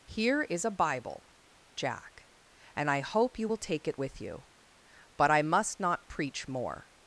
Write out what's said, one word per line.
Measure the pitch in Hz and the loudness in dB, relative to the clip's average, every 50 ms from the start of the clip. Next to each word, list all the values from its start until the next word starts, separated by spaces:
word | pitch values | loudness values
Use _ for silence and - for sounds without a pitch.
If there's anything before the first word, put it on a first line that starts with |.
| _ | _
Here | - - 220 220 240 277 294 | -8 -4 0 2 2 2 2
is | 302 - 170 175 - | 0 -2 -2 -2 -2
a | 226 | -2
Bible, | 202 185 175 156 139 127 110 - - - - - - - - - - - - - - | 0 2 0 2 0 -4 -6 -8 -12 -12 -16 -20 -20 -20 -20 -20 -20 -20 -20 -14 -8
Jack, | - - 139 139 - - - - - - - - - - - - - - - - | -4 -4 -4 -4 -4 -10 -18 -20 -20 -20 -20 -20 -20 -20 -20 -20 -20 -20 -10 -6
and | - 147 147 | -2 0 0
I | 139 143 | 0 0
hope | 135 - - 214 233 254 - - | -2 0 2 4 4 4 2 -4
you | 220 | -2
will | 208 220 | -2 -2
take | 214 - - 170 151 - | -4 -2 -2 -2 -2 -2
it | 160 - | -4 -2
with | - 135 131 - - | -2 -4 -6 -6 -10
you; | 104 95 80 - - - - - - _ - - _ - - - - - - | -10 -10 -10 -12 -14 -20 -20 -20 -20 _ -20 -20 _ -20 -20 -20 -20 -20 2
but | - 147 147 | 4 4 6
I | 151 151 | 6 4
must | 151 156 170 196 220 - - - | 4 4 2 2 2 0 -4 -2
not | 196 175 175 - - | 0 0 0 -2 -4
preach | - - - 156 135 - - - | -12 -6 -4 -4 -4 -4 -8 -8
more. | - 131 127 117 82 65 - - - - - _ | -6 -6 -4 -4 -4 -6 -8 -14 -20 -20 -20 _